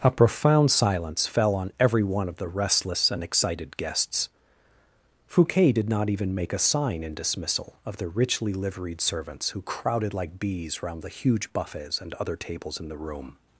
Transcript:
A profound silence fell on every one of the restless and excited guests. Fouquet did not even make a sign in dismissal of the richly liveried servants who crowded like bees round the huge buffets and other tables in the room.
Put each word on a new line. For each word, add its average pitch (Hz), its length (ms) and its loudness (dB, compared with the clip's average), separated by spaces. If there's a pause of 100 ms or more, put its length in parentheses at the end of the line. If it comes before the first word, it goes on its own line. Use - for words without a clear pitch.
A 127 60 8
profound 147 600 6
silence 87 560 0
fell 107 280 2
on 95 240 -4
every 117 260 4
one 95 260 0
of 87 80 -12
the 92 100 -6
restless 95 640 0
and - 100 -4
excited 85 540 -2
guests. - 540 -4 (960)
Fouquet 175 460 6
did 110 180 2
not 104 180 2
even 98 280 0
make 90 180 -2
a 98 60 -4
sign 123 420 0
in 78 140 -8
dismissal - 680 -6
of 101 140 -8
the 92 100 -4
richly 107 460 0
liveried 92 480 -6
servants 78 480 -4
who 98 140 -6
crowded 110 520 -2
like 90 240 -6
bees 90 460 -4
round 82 180 -6
the 92 80 -10
huge - 440 0
buffets 78 480 -4
and - 120 -10
other - 220 -4
tables 82 420 -8
in 80 120 -8
the 76 80 -8
room. 73 400 -8 (220)